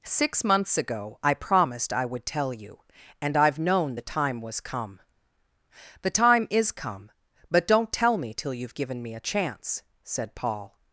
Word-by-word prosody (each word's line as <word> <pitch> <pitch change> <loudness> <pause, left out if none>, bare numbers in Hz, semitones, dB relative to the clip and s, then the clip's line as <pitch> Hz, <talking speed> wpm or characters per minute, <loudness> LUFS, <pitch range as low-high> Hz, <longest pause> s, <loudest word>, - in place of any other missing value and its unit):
Six 295 -2 +1
months 195 -2 +3
ago 105 -3 -5
I 145 0 +4
promised 160 -8 +2
I 130 - 0
would 125 -1 -7
tell 140 -4 -2
you, 110 -4 -16 0.4
and 145 +1 -1
I've 150 0 +5
known 165 -6 +1
the 120 - -7
time 135 -1 -2
was 110 -1 -6
come."" 110 -7 -8 1.0
The 190 - 0
time 235 +2 +6
is 220 0 +3
come, 105 -5 -10 0.4
but 175 0 +4
don't 220 +1 +4
tell 235 -1 +3
me 115 - -6
till 135 +4 -5
you've 125 -1 -9
given 130 -4 -5
me 115 -1 -9
a 115 - -11
chance," 175 - -3 0.2
said - - -5
Paul. 105 -2 -6
140 Hz, 175 wpm, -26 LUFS, 115-190 Hz, 1.0 s, time